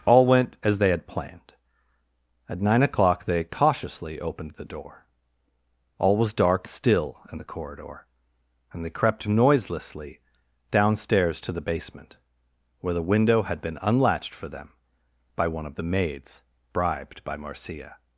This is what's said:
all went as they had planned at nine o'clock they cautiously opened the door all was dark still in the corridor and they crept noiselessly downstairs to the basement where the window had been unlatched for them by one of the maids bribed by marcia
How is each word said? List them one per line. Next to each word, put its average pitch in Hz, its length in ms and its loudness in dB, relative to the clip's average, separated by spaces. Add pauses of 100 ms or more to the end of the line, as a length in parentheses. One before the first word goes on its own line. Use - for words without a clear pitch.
all 127 200 8
went 127 380 4
as 104 160 2
they 101 100 4
had 85 180 0
planned - 460 -10 (960)
at 92 120 -6
nine 110 220 4
o'clock 95 420 2
they 85 180 0
cautiously 85 760 -2
opened 80 360 -8
the - 100 -14
door - 400 -14 (960)
all 101 180 4
was 110 160 0
dark 92 340 2
still 85 540 0 (120)
in 82 60 -12
the 73 60 -12
corridor 73 640 -12 (640)
and 82 140 -8
they 82 40 -6
crept 110 380 0
noiselessly 104 960 0 (500)
downstairs 104 680 2
to - 100 -6
the 85 100 -6
basement - 540 -8 (640)
where 90 140 -4
the 85 100 -2
window 107 400 4
had 95 180 -6
been 80 200 -8
unlatched 110 520 0
for - 140 -12
them 71 240 -14 (640)
by 85 120 0
one 80 180 -6
of 73 100 -10
the 82 80 -8
maids 85 580 -4 (300)
bribed 80 520 -4
by 73 120 -6
marcia 73 600 -12 (200)